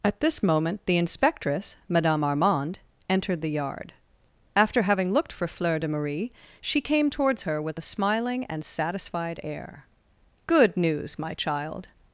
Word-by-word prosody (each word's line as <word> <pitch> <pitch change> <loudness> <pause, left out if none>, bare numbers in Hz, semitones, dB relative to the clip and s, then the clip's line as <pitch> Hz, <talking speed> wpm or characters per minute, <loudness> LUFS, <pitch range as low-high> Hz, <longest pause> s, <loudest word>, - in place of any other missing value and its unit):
At 205 -1 +1
this 310 +1 +5
moment, 165 +2 +1
the 180 -1 +4
inspectress, 175 - +1
Madame 165 -4 +2
Armand, 150 +3 +1 0.3
entered 190 -2 0
the 160 -1 -3
yard. 145 -2 -5 0.6
After 215 +4 +5
having 190 -2 +2
looked 295 +10 +1
for 175 - -4
Fleur 165 0 -1
de 160 +1 -3
Marie, 150 +8 -3 0.3
she 295 - +1
came 295 +1 +2
towards 270 -3 +1
her 155 -3 -3
with 160 +1 -6
a - - -7
smiling 230 +7 +1
and 155 -1 -7
satisfied 170 +1 -3
air. 150 -1 -10 0.6
"Good 275 - +6
news, 165 -5 0
my 160 +1 -6
child." 155 +3 -4
175 Hz, 155 wpm, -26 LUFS, 155-210 Hz, 0.6 s, Good